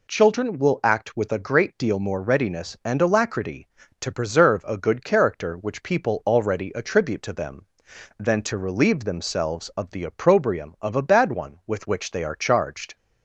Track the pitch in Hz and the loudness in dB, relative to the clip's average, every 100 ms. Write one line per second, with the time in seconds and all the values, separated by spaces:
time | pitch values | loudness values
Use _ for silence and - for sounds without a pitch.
0 | - - 214 214 254 156 139 131 117 110 | -10 4 4 4 -4 0 2 4 2 2
1 | - - 107 110 98 139 196 _ 117 98 | -2 -6 -4 -4 2 2 2 _ -2 0
2 | 98 95 95 135 110 85 85 - 117 135 | -2 -2 0 0 0 -4 -10 -10 -4 0
3 | 175 208 226 127 101 127 - _ - _ | 2 2 2 -4 -6 -10 -18 _ -20 _
4 | 127 - 113 127 165 104 - 107 110 117 | -8 -6 0 4 6 4 -2 -2 0 0
5 | - 214 131 - 87 87 104 - - 180 | 0 2 2 0 -8 -6 -8 -10 -6 -4
6 | 117 104 - 117 104 92 95 117 - 220 | -2 -2 2 2 2 -2 -4 -8 0 0
7 | 160 101 - 92 73 69 _ _ _ - | 0 -6 -8 -8 -8 -10 _ _ _ -20
8 | - _ 107 107 104 104 92 95 185 180 | -20 _ 0 0 -2 -6 -4 0 2 2
9 | 104 87 - 95 80 82 - - 104 98 | -4 -6 -4 -2 -2 -4 -8 -8 -8 -8
10 | 80 - 170 196 127 85 73 _ 107 120 | -10 0 4 4 2 -4 -8 _ -4 -4
11 | 139 208 240 120 76 71 - 107 - 98 | 2 2 4 -2 -8 -14 -6 -6 -2 -4
12 | - 92 78 - - 120 71 - - - | -4 -6 -6 -4 2 2 2 -8 -16 -18
13 | _ _ | _ _